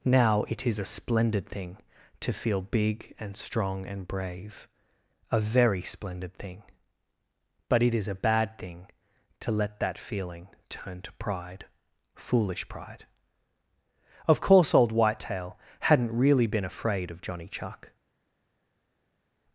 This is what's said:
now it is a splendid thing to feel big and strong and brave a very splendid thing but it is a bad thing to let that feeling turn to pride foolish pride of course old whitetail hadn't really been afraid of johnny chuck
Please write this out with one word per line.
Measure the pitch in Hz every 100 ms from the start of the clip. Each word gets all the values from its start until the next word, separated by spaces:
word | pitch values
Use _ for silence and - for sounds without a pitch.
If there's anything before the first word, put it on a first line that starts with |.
now | 131 127 117 107 -
it | 113
is | 123 104
a |
splendid | 98 - - 113 117 104
thing | - 101 90 92 _ - - _
to | -
feel | 113 117 98
big | 95 113 107 110 - -
and | 104 101
strong | - 113 98 95
and | 95 98 90
brave | 95 92 90 104 - - _ _ _ _ _ _
a | 113
very | 107 123 120 98
splendid | - - 98 90 90 -
thing | 95 92 - _ _ _ _ _ _ _ _ _ _
but | 120
it | 120
is | 113 101
a | 95
bad | 110 110 110 -
thing | 95 87 92 _ _ _ _ _
to | -
let | 107 104 -
that | 95 -
feeling | - 101 92 85 90 _ _
turn | - - 90
to | -
pride | - - 92 90 95 - _ _ _ _
foolish | - - 120 101 87 -
pride | 82 - - - _ _ _ _ _ _ _ _ _ _ -
of | - 151
course | - 190 160
old | 139 120
whitetail | 113 110 107 - 95 90 - - -
hadn't | - 147 120
really | 117 135 135 113
been | 107
afraid | 92 - 117 98 87
of | 85
johnny | - 87 85
chuck | - 98 - - _ _ _ _ _ _ _ _ _ _ _ _ _ _ _ _